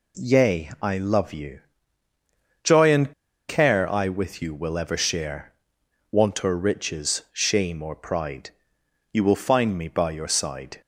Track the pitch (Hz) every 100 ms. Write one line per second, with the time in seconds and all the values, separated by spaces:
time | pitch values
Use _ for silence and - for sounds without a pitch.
0 | _ - 123 131 123 85 78 - 104 95
1 | 98 104 92 78 73 65 _ _ _ _
2 | _ _ _ _ _ _ - 160 160 147
3 | 139 - _ _ - - 147 101 92 101
4 | 95 92 90 - 82 76 80 82 82 82
5 | - 87 78 71 - _ _ _ _ _
6 | _ 104 107 - 98 90 98 - - 78
7 | 73 - _ - - 107 90 82 78 76
8 | - 87 78 65 - _ _ _ _ _
9 | _ 110 98 98 - 127 113 92 80 -
10 | 82 78 80 - 76 67 67 -